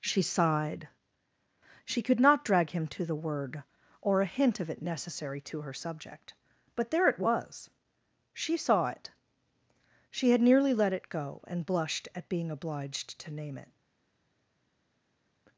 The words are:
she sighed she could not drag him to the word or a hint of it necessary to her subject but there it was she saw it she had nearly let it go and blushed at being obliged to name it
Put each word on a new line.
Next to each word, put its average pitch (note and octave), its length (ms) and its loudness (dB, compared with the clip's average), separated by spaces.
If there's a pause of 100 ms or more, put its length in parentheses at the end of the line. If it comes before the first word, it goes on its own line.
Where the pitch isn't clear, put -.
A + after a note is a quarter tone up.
she - 200 0
sighed D#3 680 0 (960)
she - 160 -4
could B3 180 2
not C#4+ 240 6
drag F3 280 4
him D#3+ 160 -2
to - 180 -4
the D#3+ 100 -2
word D3 480 -4 (380)
or G3 200 4
a G3 40 2
hint B3+ 340 2
of E3 100 -4
it - 120 -6
necessary D#3 600 -6
to D3+ 200 -8
her C#3+ 120 -8
subject - 600 -12 (420)
but A3+ 160 -2
there F4 160 4
it - 120 2
was G3+ 500 -2 (640)
she - 240 -4
saw F3+ 300 2
it - 240 -8 (1000)
she B3+ 220 2
had A#3+ 100 6
nearly C4 320 6
let G#3+ 180 4
it - 180 -6
go D3 380 -6
and F3 180 -4
blushed E3 500 -2
at F3 120 -8
being E3+ 240 -4
obliged C#3+ 680 -8
to - 120 -12
name D3 260 -8
it - 140 -16 (1900)